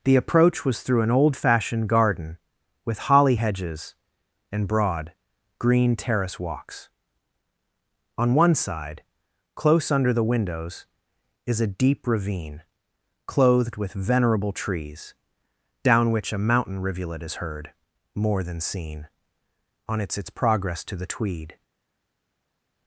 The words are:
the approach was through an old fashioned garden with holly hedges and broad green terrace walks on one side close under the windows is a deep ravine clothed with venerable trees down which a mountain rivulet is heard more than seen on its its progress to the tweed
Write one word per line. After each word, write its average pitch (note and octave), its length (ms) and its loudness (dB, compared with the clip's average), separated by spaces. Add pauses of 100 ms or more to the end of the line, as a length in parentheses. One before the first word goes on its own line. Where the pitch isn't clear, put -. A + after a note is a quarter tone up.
the C3+ 120 6
approach E3 500 4
was B2+ 160 0
through B2 200 2
an A2 100 2
old C#3 260 4
fashioned A#2 500 0
garden G2+ 520 2 (460)
with A2 120 -2
holly C#3 380 4
hedges F#2+ 640 -4 (560)
and G#2 160 -2
broad F#2 440 0 (460)
green B2 380 4
terrace G2+ 420 -4
walks - 500 -10 (1300)
on A#2+ 180 2
one E3 200 6
side D#2 480 -6 (540)
close D#3 340 2
under C3+ 220 2
the A2+ 100 0
windows F2+ 640 -4 (600)
is A2+ 140 -2
a A2+ 60 2
deep B2+ 400 0
ravine F#2+ 560 -4 (640)
clothed B2 500 2
with G#2 160 -4
venerable G#2+ 600 0
trees D2+ 600 -8 (680)
down A#2 300 4
which A2 200 -2
a G2+ 60 -4
mountain G#2+ 400 0
rivulet F2+ 440 -4
is D#2+ 140 -8
heard D2+ 360 -8 (440)
more G#2 280 0
than E2+ 180 -6
seen D#2 480 -8 (800)
on A2 100 -2
its G#2 200 -4
its F#2+ 100 -10
progress G2 560 -2
to - 100 -8
the F2+ 120 -6
tweed E2+ 520 -6 (1300)